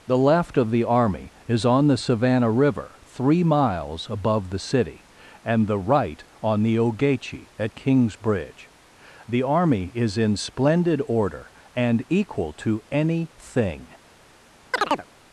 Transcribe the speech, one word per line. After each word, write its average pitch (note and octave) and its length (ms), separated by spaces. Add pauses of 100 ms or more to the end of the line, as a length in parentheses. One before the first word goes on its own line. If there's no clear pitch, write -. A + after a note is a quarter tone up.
The B2+ 100
left D3 400
of A#2 140
the A#2 120
army G#2 480 (160)
is A2+ 180
on C3 220
the C3+ 100
Savannah B2 540
River B2 540
three D3+ 380
miles G2+ 640
above G#2+ 400
the F#2+ 100
city, - 460 (380)
and A2 240
the G#2 120
right G2 440 (180)
on G#2+ 220
the A2+ 140
Ogeechee, A#2 840
at A2 160
King's C3 400
Bridge. F#2+ 540 (580)
The A#2+ 160
army C#3 500
is A#2 240
in G#2+ 180
splendid D#3 720
order, A2 440 (240)
and A#2+ 340
equal D3+ 440
to A2 280 (100)
any D#3+ 460
thing. E2 540 (1400)